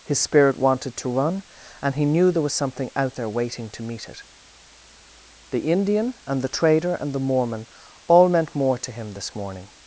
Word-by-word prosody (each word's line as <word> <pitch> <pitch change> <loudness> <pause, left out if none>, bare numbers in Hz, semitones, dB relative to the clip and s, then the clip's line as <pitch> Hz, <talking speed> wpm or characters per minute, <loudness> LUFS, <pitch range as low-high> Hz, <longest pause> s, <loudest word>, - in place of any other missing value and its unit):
His 145 -3 0
spirit 140 -3 +5
wanted 130 -1 0
to 130 - -4
run, 155 +10 -1 0.4
and 140 -1 -1
he 150 0 +1
knew 170 +5 +4
there 170 -2 0
was 145 -2 -1
something 135 -2 -3
out 135 -1 -2
there 115 -3 -5
waiting 120 0 -5
to 115 - -12
meet 115 0 -9
it. - - -15 1.3
The - - -1
Indian 205 +9 0
and 135 -2 -2
the 130 - -2
trader 160 +5 +2
and 145 -4 -5
the 135 - -3
Mormon 125 -4 -1 0.4
all 175 +1 +8
meant 165 -3 +1
more 135 -3 +1
to 130 0 -7
him 110 -2 -10
this 100 -1 -8
morning. 100 -1 -10
135 Hz, 195 wpm, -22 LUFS, 120-160 Hz, 1.3 s, all